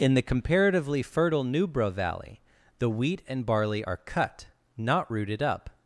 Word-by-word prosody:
In 135 -1 +6
the 125 - +5
comparatively 150 - +3
fertile 155 +2 +2
Nubra 130 - 0
valley 95 -1 -5 0.4
the 120 - +2
wheat 130 - -1
and 130 -2 -4
barley 105 -1 +1
are 90 -1 -4
cut, - - -3 0.3
not 115 +1 +1
rooted 105 -1 -4
up. - - -1
125 Hz, 155 wpm, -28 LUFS, 110-150 Hz, 0.4 s, In